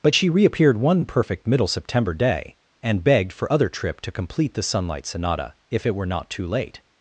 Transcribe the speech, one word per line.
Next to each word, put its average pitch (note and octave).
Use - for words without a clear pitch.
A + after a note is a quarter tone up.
But -
she F#3
reappeared D#3+
one D3+
perfect -
middle A2+
September F#2+
day, E2+
and G#2+
begged G2
for -
other D3
trip -
to -
complete B2+
the G#2+
Sunlight E2+
Sonata, E2
if A#2
it G#2
were F#2+
not F2+
too F#2
late. G#2+